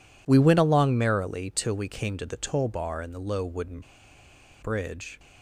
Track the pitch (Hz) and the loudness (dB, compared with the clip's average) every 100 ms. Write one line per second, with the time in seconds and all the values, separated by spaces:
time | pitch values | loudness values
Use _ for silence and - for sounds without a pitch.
0 | - - - 135 147 170 156 147 139 123 | -20 -12 4 6 8 6 6 4 4 2
1 | 113 107 92 90 95 - 120 101 98 - | 2 0 -2 -6 -6 -6 -4 -4 -6 -4
2 | 107 95 87 - - 143 131 90 82 80 | -6 -6 -8 -8 -4 -2 -2 -4 -6 -6
3 | 85 90 95 101 90 87 87 85 - - | -8 -8 -4 -4 -4 -6 -8 -10 -16 -20
4 | - - - - - - - 110 85 85 | -20 -20 -20 -20 -20 -14 -6 -4 -6 -10
5 | - - - - | -14 -18 -20 -20